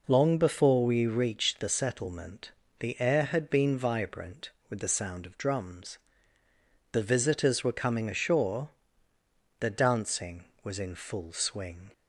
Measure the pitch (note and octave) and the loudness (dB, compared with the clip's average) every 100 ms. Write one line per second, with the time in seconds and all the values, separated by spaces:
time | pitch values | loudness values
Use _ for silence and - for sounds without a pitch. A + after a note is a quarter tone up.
0 | - B2+ D#3 E3 D#3+ - C#3+ B2+ A#2+ A#2+ | 6 6 6 4 2 6 6 6 4 4
1 | A#2 A2+ B2 G#2+ - - G#2 - C3 - | 2 2 0 0 -4 -2 -4 -2 -2 -4
2 | F#2 F2 E2 F#2+ - _ _ _ A#2 - | -8 -8 -12 -14 -20 _ _ _ -8 -2
3 | B2 D3 C#3+ E3+ D3 C#3 C#3+ C3 B2+ A2+ | 2 2 2 -2 2 2 2 2 0 0
4 | G2 - F2 - - _ _ G#2 G2 - | -4 -8 -12 -14 -18 _ _ -6 -4 -2
5 | G2+ F2+ F2+ - C#3 C3+ F#2 F2+ - - | -4 -8 -12 -6 -4 -2 -6 -14 -16 -20
6 | _ _ _ _ _ _ _ _ _ A2+ | _ _ _ _ _ _ _ _ _ -4
7 | G#2 B2 C3+ D3 C#3 A#2+ B2 - B2+ A#2 | 2 2 2 2 2 2 -2 -2 -2 -2
8 | A2 G2 - E3 G2+ A2 D3 _ _ _ | -2 -4 2 2 2 -2 -8 _ _ _
9 | _ _ _ _ _ _ A#2 G2+ B2+ A#2+ | _ _ _ _ _ _ -6 2 2 4
10 | G#2 - F2 F2 - _ G#2 F#2+ F#2 E2+ | -2 -6 -8 -12 -18 _ -10 -6 -6 -8
11 | - G#2 E2 - - G#2 F#2 E2+ F#2 _ | -8 -8 -8 -6 -6 -6 -10 -12 -18 _